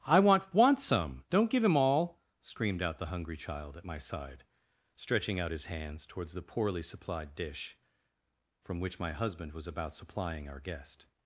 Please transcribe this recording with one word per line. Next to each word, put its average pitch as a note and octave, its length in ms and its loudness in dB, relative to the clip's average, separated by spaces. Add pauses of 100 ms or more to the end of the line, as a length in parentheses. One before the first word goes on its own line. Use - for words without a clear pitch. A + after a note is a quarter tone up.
"I D#3 140 8
want G3 320 6
want B3 280 8
some! D2+ 500 0
Don't A3 220 4
give B3 120 2
him F3+ 140 6
all!" C#3 420 2 (200)
screamed G2 420 -2
out E2+ 160 -2
the E2+ 160 -4
hungry E2 240 -6
child D2 400 -8
at - 80 -16
my E2 140 -8
side, C#2 440 -10 (520)
stretching G2+ 440 -2
out E2 120 -2
his E2 140 -6
hands D#2 420 -8
towards E2+ 260 -8
the F2+ 80 -6
poorly G2 400 -2
supplied D#2 540 -8
dish, - 420 -8 (840)
from F2 200 -6
which F2+ 200 -4
my E2+ 120 -2
husband E2+ 420 -4
was D#2+ 140 -8
about E2 260 -6
supplying E2 560 -6
our C#2+ 100 -12
guest. C#2+ 460 -12 (200)